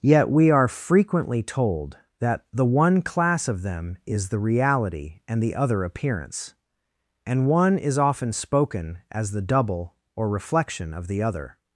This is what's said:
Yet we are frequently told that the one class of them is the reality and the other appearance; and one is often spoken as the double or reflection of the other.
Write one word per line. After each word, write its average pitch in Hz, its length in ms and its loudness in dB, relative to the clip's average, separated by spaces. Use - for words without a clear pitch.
Yet 143 280 6
we 156 200 6
are 135 180 6
frequently 170 760 0
told 82 540 -2
that 117 320 -2
the 127 140 0
one 160 360 4
class 170 460 -2
of 98 140 -4
them 87 440 -6
is 98 240 -4
the 107 100 -2
reality 107 880 -2
and 113 140 -2
the 113 140 -2
other 117 280 0
appearance; 87 720 -6
and 131 220 0
one 180 300 4
is 139 220 -2
often 139 340 0
spoken 92 680 -2
as 104 200 -4
the 104 100 -4
double 95 540 -2
or 110 120 -2
reflection 101 680 -2
of 85 140 -8
the 98 140 -2
other. 87 360 -4